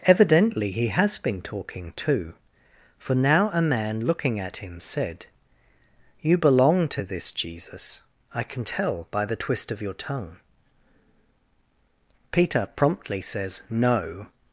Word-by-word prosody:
Evidently 185 - +6
he 115 +5 0
has 205 - +3
been 95 -5 -3
talking, 90 -4 -9
too. 80 0 -1 0.6
For 130 - -2
now 150 +11 +5
a 170 - +2
man 115 -7 0
looking 140 -10 0
at 95 -1 -6
him, 90 -3 -12
said, - - -4 0.9
"You 170 +3 +4
belong 155 +3 +5
to - - -3
this 95 - -4
Jesus. 85 0 -6 0.3
I - - -2
can - - -7
tell 85 -1 -2
by 105 0 0
the 115 +1 -4
twist - - -2
of 105 - -9
your 100 -3 -6
tongue." 135 - -7 1.9
Peter 175 0 +2
promptly 140 - 0
says, 95 -1 -3
"No." 115 -2 0
115 Hz, 130 wpm, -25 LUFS, 95-160 Hz, 1.9 s, Evidently